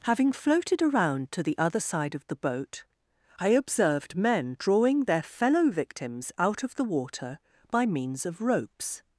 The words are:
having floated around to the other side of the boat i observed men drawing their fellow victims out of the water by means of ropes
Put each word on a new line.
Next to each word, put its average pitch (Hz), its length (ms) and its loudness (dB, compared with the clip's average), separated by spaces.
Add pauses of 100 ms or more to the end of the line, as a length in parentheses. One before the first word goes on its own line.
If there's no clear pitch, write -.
having 262 280 2
floated 330 480 0
around 175 500 2
to 180 120 -4
the - 160 0
other 170 200 0
side 151 360 -4
of 143 120 -10
the - 80 -6
boat 135 500 -6 (540)
i 180 100 0
observed 196 680 2
men 180 420 0
drawing 247 460 2
their 165 180 2
fellow 294 480 2
victims 123 680 -6
out 110 260 0
of 254 120 -8
the 277 80 0
water 135 540 -4 (320)
by 240 160 2
means 131 380 -2
of 170 160 -6
ropes 214 640 -4 (160)